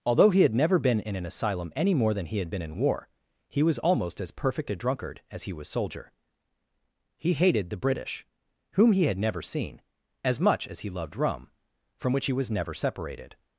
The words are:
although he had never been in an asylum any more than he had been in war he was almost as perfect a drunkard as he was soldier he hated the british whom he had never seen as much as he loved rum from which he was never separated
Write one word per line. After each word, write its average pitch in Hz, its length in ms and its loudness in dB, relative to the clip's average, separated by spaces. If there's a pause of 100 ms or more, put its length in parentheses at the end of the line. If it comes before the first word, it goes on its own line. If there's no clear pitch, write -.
although 147 280 6
he 185 100 6
had 120 140 6
never 165 240 4
been 120 200 4
in 101 160 -4
an 90 120 -2
asylum 90 480 -2
any 185 180 2
more 110 220 2
than 95 100 -2
he 101 140 -2
had 87 100 -2
been 87 140 -2
in 78 160 -6
war 127 280 0 (400)
he - 140 -2
was 156 160 2
almost 120 420 0
as 90 120 -4
perfect - 400 -4
a 101 40 0
drunkard 90 540 -6
as 95 140 -10
he 98 100 -6
was 76 140 -8
soldier - 440 -4 (1040)
he 170 160 0
hated 135 360 2
the 98 80 -6
british - 480 -4 (460)
whom 226 220 6
he 185 100 4
had 101 160 0
never 98 240 0
seen 80 400 -6 (420)
as 127 160 0
much 170 280 0
as - 140 -10
he 104 80 -6
loved 87 280 -6
rum 98 340 -4 (460)
from 127 180 0
which 139 140 0
he 135 80 0
was 123 180 -2
never 85 220 -2
separated 71 640 -6 (220)